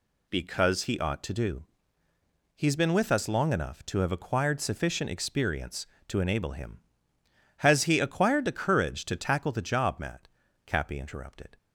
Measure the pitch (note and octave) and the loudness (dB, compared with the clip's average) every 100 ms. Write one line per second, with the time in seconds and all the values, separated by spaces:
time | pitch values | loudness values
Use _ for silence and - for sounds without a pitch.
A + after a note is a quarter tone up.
0 | _ _ _ F#2+ - - F#2 F#2 - A#2+ | _ _ _ -4 -4 2 2 2 -2 -2
1 | D#2 C#2 - G2+ A2 C2+ D#2 _ _ _ | -2 -4 -6 -4 -2 -4 -12 _ _ _
2 | _ _ _ _ _ _ D3 C#3+ E3 F3+ | _ _ _ _ _ _ 0 2 2 2
3 | A3+ G#2+ - A2 D#3 G2 C2+ - - G2+ | 2 0 2 0 2 0 -4 -10 -4 0
4 | F2+ F#2 - B2+ D3 D3 - - E3+ - | 0 -2 -2 0 0 -2 -4 -2 -2 -2
5 | D#3+ - - C#3 A2+ C#2+ A#1+ - - _ | -4 -4 -4 -2 -2 -2 -8 -12 -12 _
6 | - G#2 F2+ A2 D#2 C#2 A#1+ A1+ _ _ | -4 0 0 0 -2 -8 -12 -14 _ _
7 | _ _ _ _ _ _ C#3+ D3+ - D#3+ | _ _ _ _ _ _ 4 6 4 2
8 | C#3 - G3+ D4 B3 - - F3 D#2 C2 | 2 2 2 4 0 -4 2 4 2 -2
9 | - F2 - C#3+ D3+ A2+ F2 A#2+ A#2 D2 | -6 -4 0 0 0 -4 -2 0 0 -2
10 | C#2 B1 - _ _ _ - E2 D2+ C#2+ | -10 -10 -20 _ _ _ -2 -2 -2 -6
11 | C#2 C#2+ C2+ - - _ _ | -6 -10 -12 -16 -20 _ _